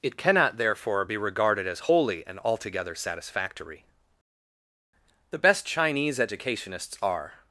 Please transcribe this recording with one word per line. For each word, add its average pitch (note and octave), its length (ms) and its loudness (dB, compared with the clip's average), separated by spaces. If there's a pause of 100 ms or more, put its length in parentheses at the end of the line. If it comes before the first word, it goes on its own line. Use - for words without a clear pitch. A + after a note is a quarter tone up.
It C3 160 -4
cannot E3+ 400 4
therefore G#2 480 0
be G#2 140 -4
regarded G2+ 500 2
as F2+ 200 -4
wholly C3 420 4
and F#2+ 160 -12
altogether G2 500 -4
satisfactory. E2+ 920 -8 (1500)
The D#3+ 80 -8
best F#3+ 260 4
Chinese D3 540 0
educationists G#2 840 -4
are F2 360 -2 (140)